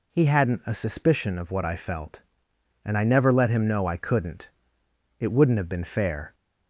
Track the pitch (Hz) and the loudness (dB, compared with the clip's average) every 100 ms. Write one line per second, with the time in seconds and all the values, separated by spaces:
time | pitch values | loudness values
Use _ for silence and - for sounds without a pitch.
0 | _ - 151 147 127 120 - 113 113 - | _ 0 4 4 2 0 -4 -4 -4 0
1 | 165 147 104 87 85 95 85 85 - 82 | 2 2 -2 -4 -4 -4 -4 -6 -8 -8
2 | 76 - _ _ _ _ _ _ 101 107 | -10 -18 _ _ _ _ _ _ -4 -2
3 | 110 131 131 127 120 113 107 104 92 85 | 2 4 4 4 2 2 0 0 -2 -4
4 | - 120 85 78 - _ _ _ _ _ | -2 -2 -2 -10 -18 _ _ _ _ _
5 | _ _ 110 117 143 113 87 87 85 - | _ _ -2 4 4 4 -2 -6 -4 -2
6 | 98 73 - _ _ _ | -2 -4 -10 _ _ _